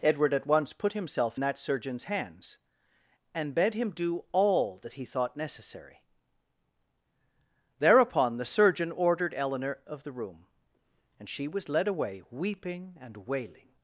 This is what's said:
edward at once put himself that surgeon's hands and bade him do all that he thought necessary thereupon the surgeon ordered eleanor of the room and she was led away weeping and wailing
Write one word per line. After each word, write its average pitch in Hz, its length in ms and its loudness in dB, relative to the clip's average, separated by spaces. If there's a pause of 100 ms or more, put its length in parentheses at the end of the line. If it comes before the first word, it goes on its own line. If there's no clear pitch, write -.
edward 147 300 4
at 139 140 -2
once 147 260 4
put - 200 -2
himself 147 460 -2
that 139 180 -2
surgeon's 127 460 -4
hands 117 540 -6 (760)
and 151 200 -4
bade 196 200 2
him 220 160 -2
do 170 420 -4
all 170 460 4
that - 160 -12
he 135 100 -8
thought 123 320 -4
necessary 139 680 -8 (1700)
thereupon 160 580 6
the 123 100 -4
surgeon 175 460 4
ordered 175 420 0
eleanor 135 540 -2
of 143 160 -10
the 143 80 -8
room 95 340 -10 (720)
and 104 100 -12
she 139 200 -6
was 185 200 -6
led 165 200 0
away 113 420 -4
weeping 180 720 -8
and 110 280 -14
wailing 131 420 -6 (140)